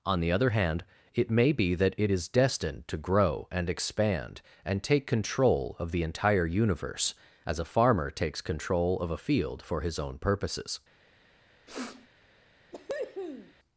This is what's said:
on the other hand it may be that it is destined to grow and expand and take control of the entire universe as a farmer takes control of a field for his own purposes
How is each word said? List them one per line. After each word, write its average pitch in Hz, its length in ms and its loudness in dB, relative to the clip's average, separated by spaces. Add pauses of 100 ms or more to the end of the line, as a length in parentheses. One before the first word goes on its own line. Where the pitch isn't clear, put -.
on 95 140 2
the 85 120 2
other 113 200 2
hand 87 320 0 (300)
it - 160 0
may 120 220 4
be 92 240 2
that 95 220 2
it 104 140 2
is 92 180 0
destined 123 600 0
to 92 100 -4
grow 85 540 2
and 90 180 -2
expand 85 720 -2 (220)
and 98 200 -2
take 147 240 2
control 104 720 2
of 85 120 -4
the 87 120 0
entire 90 420 2
universe 90 720 -2 (300)
as 80 140 -2
a 82 60 -4
farmer 110 460 2
takes - 300 -4
control 87 580 0
of 85 120 -4
a 80 60 -4
field 80 460 -2
for 80 180 -4
his 82 160 -4
own 69 220 -8
purposes - 600 -2 (3000)